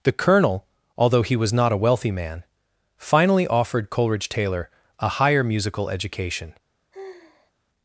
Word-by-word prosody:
The - - +3
colonel, 180 - +3 0.3
although 120 +1 +4
he 120 +3 -1
was 115 -2 -1
not 120 -1 +3
a 105 - +1
wealthy 115 +2 +1
man, 85 -2 -8 0.5
finally 180 +4 +3
offered 115 -2 -1
Coleridge 110 -4 -2
Taylor 95 -7 -4 0.3
a - - -1
higher 140 0 +3
musical 105 -3 -3
education. 90 -3 -6
110 Hz, 130 wpm, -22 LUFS, 95-125 Hz, 0.5 s, although